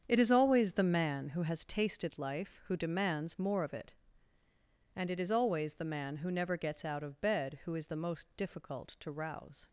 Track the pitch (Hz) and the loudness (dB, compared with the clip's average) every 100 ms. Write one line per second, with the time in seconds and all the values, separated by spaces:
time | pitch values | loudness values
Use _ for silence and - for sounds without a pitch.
0 | - 233 233 247 269 254 208 190 185 170 | 4 4 6 8 8 6 4 4 4 4
1 | 160 139 139 156 160 165 - - 214 - | 2 0 -4 -2 0 -2 -4 -2 0 0
2 | 165 - 135 143 196 - - 180 165 175 | -6 -4 -4 -4 -8 -14 -4 -2 0 0
3 | 196 151 160 - 185 202 151 117 - _ | 0 0 -4 -2 0 0 -2 -6 -12 _
4 | _ _ _ _ _ _ _ _ _ - | _ _ _ _ _ _ _ _ _ -6
5 | 180 180 180 226 240 165 151 - 160 147 | -2 -2 2 2 4 2 -2 -4 -4 -4
6 | 139 147 180 180 175 175 156 147 160 147 | -4 -4 -2 -2 -2 -2 -2 -4 -4 -4
7 | 147 139 208 196 135 147 - 165 151 156 | -6 -2 0 0 -2 -6 -6 -4 -4 -4
8 | 170 165 - - 196 160 - 135 - - | -4 -4 -10 -6 -6 -6 -8 -10 -10 -10
9 | - 143 156 - - 147 - | -10 -6 -6 -8 -12 -14 -14